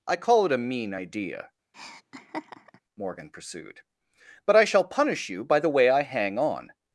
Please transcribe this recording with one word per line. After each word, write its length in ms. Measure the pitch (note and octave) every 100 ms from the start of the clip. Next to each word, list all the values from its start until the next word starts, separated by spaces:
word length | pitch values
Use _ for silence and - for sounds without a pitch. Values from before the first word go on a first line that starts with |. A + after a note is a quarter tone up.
| -
"I 80 |
call 320 | F3+ G#3 A#3 F#3
it 40 |
a 60 | B2+
mean 380 | A#2+ B2+ G#2+
idea," 560 | F#2+ F2+ G#2+ F#2 G1+ - _ _ - - - _ - _ D4+ _ - _ _ _ -
Morgan 340 | G2 E2+ D#2
pursued. 500 | - - E2 G#1+ - _ _ _ _ - - -
"But 80 |
I 100 | G#3
shall 200 | G#3 G3
punish 440 | F#3 - D4 E3 -
you 160 | F#2
by 140 | B2 D3+
the 120 | D#3+
way 200 | C#3 B2+
I 120 | C3+
hang 360 | C3+ C3 G2+ G#2
on." 320 | D3+ C#2+ B1 _ _